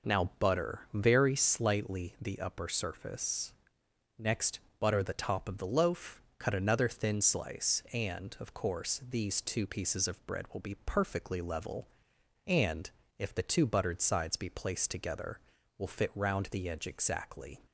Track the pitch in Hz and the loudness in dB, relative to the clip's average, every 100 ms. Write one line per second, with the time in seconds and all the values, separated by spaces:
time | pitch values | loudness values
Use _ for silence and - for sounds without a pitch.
0 | - 101 90 - 98 90 65 - - 104 | 2 2 2 2 2 2 0 -8 -6 4
1 | 113 123 139 135 - - 110 104 95 92 | 6 8 6 4 2 4 2 2 0 -4
2 | 87 - 101 95 92 - 85 - 82 - | -6 -6 -6 -4 -4 -4 -4 -2 -4 -6
3 | - - - - - - _ _ _ _ | -10 -6 -4 -4 -6 -12 _ _ _ _
4 | _ - 110 113 - - _ _ 107 104 | _ -4 0 2 0 -4 _ _ 4 4
5 | 95 - - 95 - 92 95 131 175 175 | 2 -2 0 0 -2 -4 0 4 4 2
6 | - - - _ - 101 98 120 123 - | -8 -16 -20 _ 0 2 2 4 2 2
7 | 110 104 101 - - - - - - 120 | 0 2 2 2 -4 -4 -2 -2 -2 -4
8 | 104 87 101 - - - 104 85 - - | -4 -4 -10 -10 -12 -4 -2 -2 -4 -6
9 | 123 123 104 - - - 98 - 87 95 | -2 -2 0 -2 -2 -2 -2 -2 -2 0
10 | 92 90 - 90 - 101 101 101 - - | -2 -2 -6 -6 -6 -8 -8 -6 0 0
11 | - - - 90 87 80 - - - _ | 0 -2 -2 -4 -2 -4 -4 -8 -10 _
12 | _ _ _ _ - 180 98 80 95 - | _ _ _ _ 0 2 2 -2 -8 -14
13 | _ - 101 - - - 135 101 90 85 | _ -6 -4 -2 0 2 4 4 2 0
14 | - 92 82 - 90 - - 92 - 92 | 0 0 0 -4 -6 -4 -4 -2 -2 -2
15 | 87 76 - - _ _ _ - 95 - | -4 -4 -6 -10 _ _ _ -8 -8 0
16 | 107 101 98 98 95 101 90 80 92 - | -2 2 0 2 0 -4 -4 -4 -8 -4
17 | - 85 - - 67 76 - | -2 -2 -6 -12 -12 -14 -18